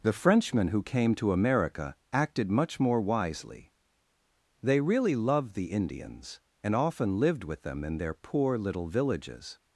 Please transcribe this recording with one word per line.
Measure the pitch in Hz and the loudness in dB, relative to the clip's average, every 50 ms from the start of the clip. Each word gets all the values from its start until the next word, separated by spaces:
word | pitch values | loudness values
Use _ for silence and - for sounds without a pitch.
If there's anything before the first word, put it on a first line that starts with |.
| - | 2
The | 113 104 | 2 0
Frenchmen | - - 175 208 233 220 - - 117 98 85 | 4 6 6 6 6 4 4 0 2 2 2
who | 104 107 | 0 -2
came | 95 - - 123 117 117 110 | -2 -2 -2 2 2 2 2
to | - 113 104 | 2 2 2
America | 92 90 101 127 131 117 87 76 _ - 76 69 - _ _ _ | 2 4 4 4 4 2 2 0 _ -6 -8 -8 -8 _ _ _
acted | - 135 151 - _ - 113 92 | 0 0 0 0 _ -2 0 2
much | 101 123 160 - - - | 2 0 0 -2 -2 0
more | 135 123 120 117 | 0 2 2 0
wisely. | 104 98 113 113 92 82 78 - - 55 - - - _ _ _ _ _ _ _ _ _ _ _ _ _ _ _ _ _ _ _ - | 0 0 0 0 -2 -4 -6 -8 -12 -14 -16 -18 -20 _ _ _ _ _ _ _ _ _ _ _ _ _ _ _ _ _ _ _ 0
They | 117 135 143 | 2 2 4
really | 143 165 220 262 254 208 143 | 4 2 2 2 2 2 0
loved | 117 110 123 143 147 135 113 95 | 2 2 2 2 0 0 -2 -6
the | 101 92 80 | -6 -4 -2
Indians, | 92 107 95 76 73 67 60 60 57 60 58 - - - _ _ _ _ - | 0 -2 0 -2 -4 -8 -10 -12 -14 -14 -14 -16 -18 -18 _ _ _ _ -4
and | 104 104 | -2 0
often | 117 143 165 - - 123 101 95 101 | 2 0 0 0 -2 -2 0 2 2
lived | 135 170 170 123 92 | 2 2 0 -2 -6
with | 78 78 - | -8 -10 -8
them | - 73 69 71 73 | -8 -8 -6 -6 -4
in | 78 80 | -4 -4
their | 78 85 80 78 | -4 -4 -4 -6
poor | _ - - - 147 139 131 127 | _ -10 -4 -2 0 0 2 0
little | 113 101 98 85 90 87 | -2 -2 -4 -4 -4 -6
villages. | 82 82 120 143 135 104 76 - - 60 60 - - - _ _ _ _ | -2 -2 -2 0 0 -2 -4 -6 -12 -16 -14 -16 -18 -18 _ _ _ _